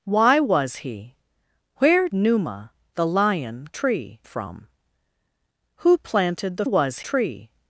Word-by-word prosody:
Why 225 +7 +5
was 140 - 0
he? 120 -2 -11 0.6
Where 350 +6 +4
Numa, 195 - -1 0.2
the 170 -1 0
lion, 165 - -1
tree 265 -4 -4
from? - - -11 1.1
Who 350 0 +5
planted 185 - -2
the 210 - -2
was 140 -11 0
tree? 145 - -3
190 Hz, 110 wpm, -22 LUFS, -, 1.1 s, Why